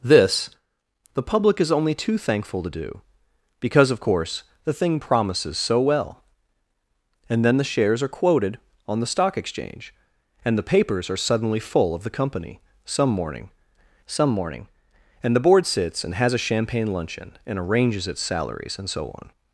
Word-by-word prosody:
This - - +7 0.6
the - - -2
public 210 -2 +3
is 165 -2 +2
only 155 0 +3
too 220 +8 -1
thankful 105 - -3
to 90 - -5
do, - - -10 0.6
because, 130 +2 +5
of 125 - -3
course, 80 -2 -1 0.2
the 155 - -1
thing 165 -3 0
promises 95 - 0
so 115 +5 +2
well; 145 +3 0 1.1
and 115 0 +2
then 120 +2 +5
the 140 0 0
shares 110 +4 +2
are 140 -1 -3
quoted 125 - +2 0.3
on 105 +2 -2
the 120 +2 -2
Stock 190 +1 +1
Exchange, - - -8 0.5
and 115 -2 +1
the 105 - -5
papers 105 - +2
are 95 +1 -1
suddenly 115 -2 +1
full 90 -6 +1
of 85 - -7
the 115 +1 -8
company 135 -11 -5 0.2
some 140 -1 +1
morning 90 - -5 0.5
some 150 -2 +1
morning, 95 - -4 0.5
and 120 0 +2
the 125 - +1
board 185 0 +8
sits 80 - -1
and 85 +3 -7
has 125 +2 +2
a 120 - 0
champagne 110 -1 -1
luncheon 85 -3 -8
and 100 -3 -5
arranges 105 +1 +1
its - - -6
salaries - - -4
and 95 -1 -7
so - - -6
on. - - -18
115 Hz, 170 wpm, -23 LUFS, 100-145 Hz, 1.1 s, board